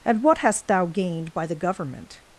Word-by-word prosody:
"And 235 -1 +1
what 320 +1 +6
hast 220 -5 +1
thou 185 -4 +3
gained 165 -2 -5
by 160 - -3
the 170 0 -5
government?" 180 -5 -6
185 Hz, 200 wpm, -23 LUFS, 165-220 Hz, -, what